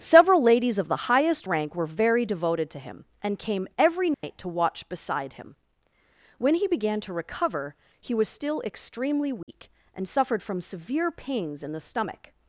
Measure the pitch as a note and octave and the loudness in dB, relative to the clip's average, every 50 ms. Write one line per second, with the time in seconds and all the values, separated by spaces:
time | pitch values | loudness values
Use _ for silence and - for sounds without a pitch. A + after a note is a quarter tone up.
0 | - - D#4+ E4 E4+ F4+ F#4+ E4+ A#3+ A#3 A#3 B3 A#3 B3 G#3+ G3 E3+ D#3+ D#3 - | 2 10 10 10 10 10 6 6 6 6 4 4 4 0 0 0 0 -2 -2 -4
1 | - - B3 C4+ D4+ E4 D#4+ - - F#3 F3+ D#3 D3+ D3+ - F3 E3 D#3 D#3 E3+ | 0 2 2 4 4 2 0 -2 -2 -2 -2 -2 -2 -4 -4 -4 -4 -4 -2 0
2 | A3 A3+ A3+ A#3+ A#3+ F#3+ G#3 E3 E3+ E3 E3+ E3 D#3+ C#3+ - C#3 C3 C3+ F#2 E2+ | 2 2 2 2 0 -2 -4 -2 0 -2 0 0 -2 -6 -6 -14 -14 -14 -16 -16
3 | - _ _ _ - G#3 G3+ - - A3 G#3 F#3+ F#3 - _ - D4 E4+ E4 F4+ | -20 _ _ _ -4 -4 -4 -4 -4 -4 -4 -4 -4 -6 _ 2 2 2 4 2
4 | F#4 F4 C#4+ _ - C#3+ _ - - F3+ E3 F3 E3+ E3 - - - _ F3+ E3+ | 0 0 -2 _ -6 -14 _ -10 -10 -8 -2 0 0 0 -2 -6 -10 _ -8 -6
5 | - - C3+ C#3+ C#3 C3+ - - - - - _ _ _ _ _ _ _ _ _ | -4 -4 -4 -4 -4 -8 -12 -16 -18 -18 -20 _ _ _ _ _ _ _ _ _
6 | _ _ _ _ _ _ _ _ A3+ C#4 D#4+ E4+ G4+ F#4 F4+ A#3 G#3 G#3+ G#3+ G#3+ | _ _ _ _ _ _ _ _ 2 2 2 2 2 0 0 0 0 -2 -2 -2
7 | G#3 - F3+ E3+ D#3+ - - - F4 D#4 F3 D3 C#3 C#3+ - _ _ _ _ _ | -6 -4 -6 -6 -6 -6 -4 -2 -2 0 0 -4 -6 -6 -10 _ _ _ _ _
8 | - - A#3+ A3 A3 G#3+ - - D4 D4 D4+ D4+ - G#3 - - - - - A#3 | -6 -4 0 0 2 0 0 -4 -4 -4 -4 -4 -4 -6 -8 -6 -10 -8 -6 -4
9 | B3+ C#4+ D4 D4 C#4+ C#4+ C4 G3 E3+ - - _ - _ _ _ _ _ _ - | -2 0 0 0 0 -2 -4 -6 -10 -14 -16 _ -20 _ _ _ _ _ _ -8
10 | F#3+ - - - C4 - A3+ G3+ - - G3 F3+ - - - E3+ D#3+ A3 C4 D#4 | -6 0 0 0 2 2 -2 -4 -2 -4 -6 -6 -4 -6 -10 -10 -8 -4 -2 -2
11 | E4+ E4+ E4 - - C4+ C#4 A#3 F3 D3+ D3 C#3+ C#3+ C#3+ D#3 D#3+ - - - A#3+ | -2 -2 -4 -6 -8 -6 -4 -4 -4 -6 -8 -8 -8 -8 -8 -6 -6 -6 -4 -4
12 | G#3+ - - _ - - _ _ _ | -4 -4 -6 _ -18 -20 _ _ _